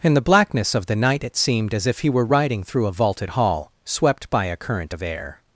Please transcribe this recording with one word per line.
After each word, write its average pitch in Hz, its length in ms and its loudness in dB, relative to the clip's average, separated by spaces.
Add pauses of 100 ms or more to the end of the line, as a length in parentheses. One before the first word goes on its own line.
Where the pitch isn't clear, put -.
In 156 120 6
the 139 60 4
blackness 175 520 2
of 101 140 -2
the 110 80 0
night 127 280 0
it 127 120 -10
seemed 110 400 0
as 98 100 -2
if 127 140 0
he 156 100 2
were 123 160 2
riding 127 380 0
through 113 240 -2
a 98 40 -2
vaulted 98 400 0
hall 92 420 0 (120)
swept - 460 -2
by 104 160 0
a 87 100 -4
current 90 380 -6
of 85 100 -10
air. 80 400 -8 (140)